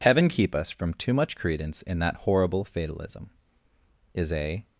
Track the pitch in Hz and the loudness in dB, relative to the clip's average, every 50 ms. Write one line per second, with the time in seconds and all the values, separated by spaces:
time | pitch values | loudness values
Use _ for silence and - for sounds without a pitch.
0 | - 123 131 156 175 160 - - 101 87 - 73 80 - - - 92 85 82 - | 6 6 6 6 4 4 4 2 0 2 0 -2 -4 -4 -6 -4 -4 -4 -4 -2
1 | - - 123 139 151 - - - - 87 80 76 78 78 78 - - - 92 85 | -2 0 2 2 0 -2 -4 -4 -2 -2 -2 -2 -4 -6 -8 -8 -6 -4 -2 0
2 | 85 85 - - - 107 98 95 92 87 92 95 98 - - 85 80 78 76 - | 0 -2 -2 -2 0 2 4 4 4 2 0 -2 -4 -4 -4 -4 -4 -4 -6 -10
3 | 80 - - - - 101 _ _ _ _ _ _ _ _ _ _ _ _ _ _ | -10 -10 -10 -12 -12 -16 _ _ _ _ _ _ _ _ _ _ _ _ _ _
4 | _ _ _ - 85 78 82 78 73 76 82 104 - _ _ | _ _ _ -4 -2 0 0 -2 -2 -2 -4 -6 -8 _ _